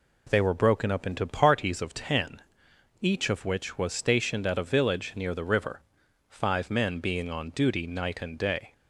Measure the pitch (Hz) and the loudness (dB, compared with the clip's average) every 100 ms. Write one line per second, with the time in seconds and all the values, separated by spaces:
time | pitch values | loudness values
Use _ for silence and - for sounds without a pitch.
0 | _ _ - 104 95 87 110 107 104 95 | _ _ 2 4 4 6 4 4 0 -2
1 | 98 90 92 - 147 143 98 87 82 - | -2 -4 -6 4 4 6 0 -4 -6 -8
2 | - 139 82 - _ _ _ _ _ _ | 0 0 0 -10 _ _ _ _ _ _
3 | 185 190 - 101 95 95 - - 90 - | -2 -2 -2 -2 -2 -4 -4 -4 -4 -2
4 | - 120 - 110 95 90 87 135 127 92 | 2 2 2 -2 0 -2 0 2 2 0
5 | - - 92 85 85 104 - - _ _ | -4 -6 -4 -4 0 0 0 -12 _ _
6 | _ _ _ - 104 92 90 110 104 87 | _ _ _ -4 0 0 0 -2 0 -2
7 | 92 90 87 82 80 101 139 92 85 90 | -2 -2 -4 -6 -6 0 0 0 -6 -4
8 | 90 87 87 80 101 82 - _ | -4 -6 -10 -4 -2 -2 -6 _